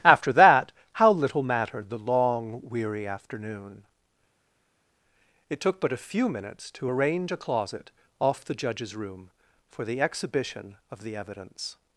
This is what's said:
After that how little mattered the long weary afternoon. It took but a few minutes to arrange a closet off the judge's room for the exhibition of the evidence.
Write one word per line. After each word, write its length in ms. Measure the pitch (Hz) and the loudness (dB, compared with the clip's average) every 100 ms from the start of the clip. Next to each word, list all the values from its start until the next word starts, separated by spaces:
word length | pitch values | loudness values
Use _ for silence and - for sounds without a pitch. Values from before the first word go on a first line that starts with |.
After 300 | 175 147 - | 8 8 6
that 380 | 123 185 135 - _ _ | 8 10 10 2 _ _
how 180 | - 220 | 4 4
little 320 | 185 139 151 | 6 0 0
mattered 480 | 131 120 107 117 101 | -2 -2 -2 -6 -10
the 80 | 117 | -8
long 600 | 107 127 123 120 113 117 | -2 2 2 -2 -6 -12
weary 420 | 123 117 110 107 | -8 -6 -4 -6
afternoon. 800 | 101 98 - 107 107 107 101 104 104 _ _ _ _ _ _ _ _ _ _ _ _ _ _ _ _ | -8 -10 -10 -12 -10 -12 -14 -18 _ _ _ _ _ _ _ _ _ _ _ _ _ _ _ _ _
It 140 | 147 | -2
took 180 | 190 185 | -2 0
but 140 | 143 | -2
a 140 | 123 - | -2 -4
few 200 | 202 247 | -2 -2
minutes 420 | 117 101 - - | -4 -10 -14 -18
to 200 | - 123 | -8 -4
arrange 420 | 127 139 175 180 | 0 0 0 -4
a 60 | 185 | -6
closet 540 | - 120 98 113 - _ _ _ | -2 -2 -2 -8 -16 _ _ _
off 260 | 135 135 | 0 0
the 100 | - | -8
judge's 400 | 131 127 113 110 | -6 -4 -6 -8
room 340 | 107 101 92 92 _ _ _ _ | -10 -10 -12 -18 _ _ _ _
for 140 | - | -10
the 160 | 113 127 | -6 0
exhibition 760 | 156 - 160 139 123 - 101 98 _ | 0 -2 -4 -2 -4 -10 -16 -20 _
of 120 | 117 | -14
the 120 | 110 | -10
evidence. 600 | 104 101 98 95 - - - _ | -10 -10 -12 -14 -14 -14 -14 _